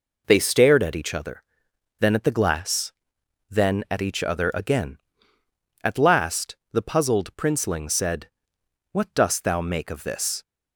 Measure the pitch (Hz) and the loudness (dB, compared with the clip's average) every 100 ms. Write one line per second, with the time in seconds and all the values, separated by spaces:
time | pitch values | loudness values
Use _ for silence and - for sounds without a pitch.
0 | _ _ - 101 - - 131 143 85 78 | _ _ 2 4 4 6 6 6 2 -4
1 | - 80 73 - _ _ _ _ _ _ | -6 -8 -8 -14 _ _ _ _ _ _
2 | 107 107 - 113 95 78 90 - - _ | 2 2 0 2 2 0 -2 -6 -6 _
3 | _ _ _ _ _ 101 98 98 - 98 | _ _ _ _ _ 0 2 0 -4 -4
4 | 98 - - 85 85 - 101 135 73 69 | -4 -4 -4 -2 -2 -2 -2 -2 -2 -10
5 | _ _ _ _ _ _ _ _ - - | _ _ _ _ _ _ _ _ -6 2
6 | 156 160 82 - - - _ 113 - 156 | 4 4 0 -6 -10 -16 _ -6 -2 -2
7 | 135 107 87 - 151 151 - 82 76 - | 2 0 -2 -4 -4 -2 -4 -6 -4 -4
8 | 90 82 - _ _ _ _ _ _ 190 | -2 -6 -10 _ _ _ _ _ _ -6
9 | 214 - 98 - 98 87 85 85 - 80 | -4 0 0 0 -2 -2 -2 -4 -6 -10
10 | - - - - _ _ _ | -8 -6 -6 -8 _ _ _